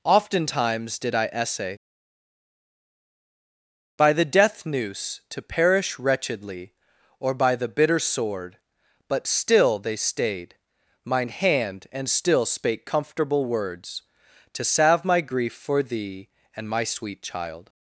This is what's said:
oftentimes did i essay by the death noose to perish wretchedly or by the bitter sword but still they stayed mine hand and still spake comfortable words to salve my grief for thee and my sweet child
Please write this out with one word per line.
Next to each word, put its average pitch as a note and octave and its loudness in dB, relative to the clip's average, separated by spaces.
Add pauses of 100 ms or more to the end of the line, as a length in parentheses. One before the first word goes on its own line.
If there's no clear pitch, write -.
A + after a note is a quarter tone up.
oftentimes C3+ 0
did B2 -2
i A2+ 2
essay G#2 -4 (2250)
by D3+ 6
the D#3+ 2
death F#3+ 4
noose B2 -6
to - -10
perish F3+ 0
wretchedly G2+ -4 (460)
or C3 -2
by B2+ 2
the B2 -4
bitter D#3 2
sword G2 -4 (500)
but C3+ -2
still D#3 4
they A2 -4
stayed G#2 -4 (480)
mine B2+ -2
hand A#2 -2
and C3+ -6
still C#3+ 2
spake - -4
comfortable D3 -2
words G2+ -6 (500)
to - -8
salve D#3 4
my F3 2
grief B2+ -2
for C#3+ 0
thee G#2 -6 (260)
and A2 -8
my A2+ 0
sweet - -6
child E2+ -10 (180)